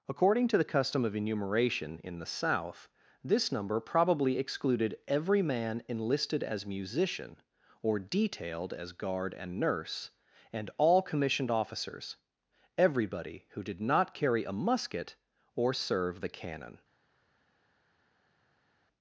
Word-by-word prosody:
According 200 - +4
to 220 - +5
the 160 - +3
custom 135 -3 +1
of 110 -2 -2
enumeration 105 -5 0
in 90 -2 -9
the 85 - -9
South, - - -2 0.3
this 215 -1 +3
number 110 -3 -1
probably 145 -1 +3
excluded 125 -4 0
every 185 +8 +3
man 115 -8 -2
enlisted 130 +6 0
as 105 -2 -4
musician 100 - -3 0.4
or 110 -1 +2
detailed 95 - -2
as 90 0 -8
guard 95 +1 -4
and 90 -1 -8
nurse, - - -1 0.4
and 110 -2 -6
all 175 +5 +7
commissioned 140 -6 +1
officers 110 -2 -3 0.6
everybody 130 - +1
who - - -9
did - - -8
not - - +3
carry 115 -2 +2
a 95 - -6
musket 235 - -1 0.4
or 125 +2 +3
serve 90 -7 -1
the - - -4
cannon. 75 -7 -11
115 Hz, 125 wpm, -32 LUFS, 100-150 Hz, 0.6 s, all